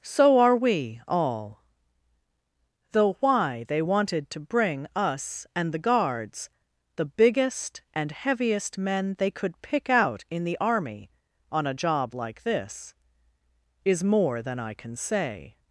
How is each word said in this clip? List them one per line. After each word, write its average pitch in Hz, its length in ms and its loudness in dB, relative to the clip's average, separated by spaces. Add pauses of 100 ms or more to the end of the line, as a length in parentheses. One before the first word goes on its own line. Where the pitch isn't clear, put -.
So 277 380 6
are 247 160 8
we 165 520 0
all; 117 560 -2 (1300)
though 208 280 4
why 170 480 2
they 156 160 0
wanted 180 480 0
to 156 100 -10
bring 151 560 -2
us 165 580 -4
and 165 200 -2
the 160 100 -6
Guards 143 680 -2 (460)
the 165 80 -2
biggest 240 800 0 (120)
and 151 180 -4
heaviest 226 640 -2
men 190 400 -2
they 196 140 0
could - 280 -6
pick - 300 -4
out 185 400 2
in 170 140 -4
the 170 160 -4
army 160 500 -2 (400)
on 151 160 0
a 135 80 -2
job 139 420 -2
like 117 280 -8
this, 147 520 -6 (920)
is 185 180 2
more 180 380 2
than 127 160 -6
I 110 160 -6
can 120 220 -12
say." 120 600 -6 (140)